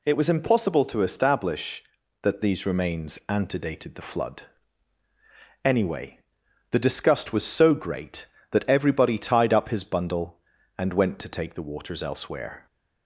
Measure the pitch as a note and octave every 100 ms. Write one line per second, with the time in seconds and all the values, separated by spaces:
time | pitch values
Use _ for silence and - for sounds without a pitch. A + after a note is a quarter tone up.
0 | - C#3+ D#3 E3 - A3+ - E3 - A2+
1 | F#2+ - C3+ C#3+ F#2 D2+ - - _ _
2 | _ _ G#2 - G#2+ F#2 G2 F#2 F2+ E2
3 | D#2+ - - G#2 F#2+ E2 D#2+ D#2 D#2+ -
4 | - F2 B1 C2+ - _ _ _ _ _
5 | _ _ _ - - _ C3+ B2+ F#2+ C#2+
6 | C2 _ _ _ _ _ _ A#2+ B2+ -
7 | - C#3+ - G#2+ - - D#3+ D#3 E2+ C#2
8 | D#2 - - _ _ G#2+ - C3+ C#3+ C3+
9 | B2 A2 - A#2+ A#2 A2 - G#2+ - F2
10 | F2 F2 E2+ _ _ _ _ - F#2+ F2
11 | F#2+ G2 - - E2 - D2 D2 - E2+
12 | D2+ D2 - D2 A1+ - _ _ _ _